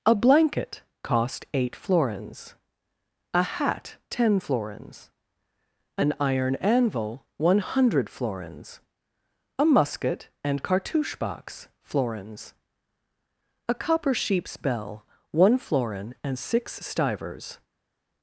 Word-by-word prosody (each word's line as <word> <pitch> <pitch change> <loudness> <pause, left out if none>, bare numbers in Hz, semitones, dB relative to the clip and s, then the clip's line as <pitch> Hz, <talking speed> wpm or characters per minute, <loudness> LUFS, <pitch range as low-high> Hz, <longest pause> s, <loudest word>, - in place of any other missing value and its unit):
A 225 +2 +6
blanket 280 +8 +4 0.2
cost 120 -1 0
eight 125 -3 0
florins, 130 - -2 0.8
a 180 - +5
hat - - -3
ten 225 -5 +3
florins, 120 - -5 0.9
an 150 +1 +2
iron 130 -2 +1
anvil 190 - +1
one 175 +6 +4
hundred 250 +5 +2
florins, - - -7 0.8
a 290 - +3
musket 145 - +2 0.2
and 140 -1 0
cartouche 195 - 0
box - - -7
florins, 110 -6 -4 1.1
a 240 - +2
copper 305 +3 +1
sheep's 195 -6 -1
bell 105 -5 -4 0.3
one 190 +10 +6
florin 115 - -2
and 135 -3 -3
six 235 - -2
stivers. - - -3
150 Hz, 100 wpm, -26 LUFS, -, 1.1 s, A